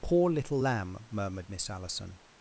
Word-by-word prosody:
"Poor 175 0 +6
little 145 -3 +1
lamb," 110 -7 +1
murmured 95 -3 -4
Miss 95 -1 -2
Allison. 90 -3 -6
105 Hz, 150 wpm, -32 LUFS, 95-135 Hz, -, Poor